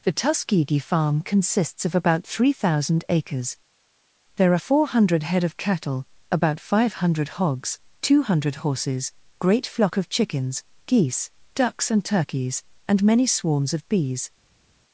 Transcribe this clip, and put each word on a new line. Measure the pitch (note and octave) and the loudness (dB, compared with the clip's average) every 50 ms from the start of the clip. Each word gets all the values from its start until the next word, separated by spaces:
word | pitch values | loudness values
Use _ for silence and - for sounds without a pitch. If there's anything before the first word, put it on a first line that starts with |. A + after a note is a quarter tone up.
| _ | _
The | F#3+ | -2
Tuskegee | D#3+ - - C#4 D#4+ - - - G#3+ F3 D3 - D3+ C#3+ | -2 0 -2 -2 -2 -2 -2 0 2 2 2 2 0 -2
farm | - - F3+ E3 D#3 D3+ D3 D3+ | 0 -2 -2 0 0 0 0 -2
consists | E3+ - G3+ G3+ F#3 - - G#3 E3 - - - - | -2 0 0 0 0 2 0 -2 -2 -2 -6 -6 -6
of | F3 D#3+ | -2 -2
about | F3 - F3 E3 E3 - | 0 2 2 0 0 -2
three | - - - A#3 C#4 C#4 | -8 -2 0 0 0 2
thousand | - - F3+ D#3 D3 C#3+ - E3 E3 - | 0 0 0 0 0 0 0 0 0 0
acres. | - F3+ D#3+ - - C#3+ B2+ B2 - - _ _ _ _ _ _ _ _ _ _ _ _ _ _ _ _ | 0 -2 -2 -2 -2 -6 -6 -6 -8 -10 _ _ _ _ _ _ _ _ _ _ _ _ _ _ _ _
There | - F#3+ F3+ | 2 2 4
are | F3+ | 4
four | E3+ - - C4+ D4 D#4 | 2 0 0 2 2 2
hundred | C4 - A#3+ G#3+ F3 E3+ D#3+ D3+ | 2 2 2 2 4 2 0 0
head | D#3 F3+ F#3 | 0 -2 0
of | F3 E3 - | 0 -2 -4
cattle, | - - G3+ G3 D#3+ - D3 C3+ C3 C3+ _ - - - _ | -4 -4 -2 -2 -2 -2 -4 -4 -4 -6 _ -20 -20 -4 _
about | F3+ D#3+ F3 D#3+ D3+ D#3+ | 0 0 2 0 0 -4
five | - - G3+ G#3 A#3+ A#3 - | -4 0 2 2 2 0 0
hundred | - F3+ F3 E3 D#3 D3+ D3 - - | 0 0 0 2 0 -2 -4 -2 -2
hogs, | F#3+ D#3+ C3+ B2+ - - - - - - - _ | -2 -2 -2 -2 -6 -10 -12 -12 -16 -20 -16 _
two | - - C#4+ D4 | 0 2 2 2
hundred | C4+ - F#3 D3+ C#3 D3+ C3+ | 4 2 0 2 0 -2 -4
horses, | - - D3+ C#3 - - C#3+ C3 C3 C3 - - - - - _ _ | -2 -2 -2 -2 -2 -4 -4 -4 -4 -6 -8 -12 -16 -20 -20 _ _
great | - F3+ G3+ B3+ A#3+ | 2 2 2 2 0
flock | - - - A3 F3 - | -6 0 0 0 2 2
of | G3+ F3+ _ | -2 -4 _
chickens, | - - A3+ - - C#3 C3 B2+ C3+ - _ _ - - _ | -2 -2 -2 0 -2 -4 -4 -4 -6 -8 _ _ -20 -20 _
geese, | - B3+ A#3+ E3 B2+ - - - - _ _ - _ | 0 2 2 2 2 -2 -6 -10 -10 _ _ -20 _
ducks | _ - B3+ A#3 - - - - | _ -2 -2 -2 -2 -6 -4 0
and | A3+ G#3 F#3 | 0 0 0
turkeys, | - G#3+ F#3+ D3 - - C3+ B2+ B2+ C3 - _ - - - _ | 0 0 0 0 -2 -4 -4 -4 -4 -6 -8 _ -16 -20 -14 _
and | - G3+ F#3+ | 0 2 4
many | G3+ G#3+ A3+ A#3 C4 | 4 4 4 4 2
swarms | A#3+ - - - E3 D3+ C#3+ C#3 C3+ | 2 -2 -2 0 0 0 0 0 -2
of | E3 D#3 _ _ | -2 -6 _ _
bees. | A3 F#3+ D3 C3 B2+ B2+ - - _ _ _ _ _ _ _ _ _ _ _ _ | 0 0 0 0 -4 -6 -8 -12 _ _ _ _ _ _ _ _ _ _ _ _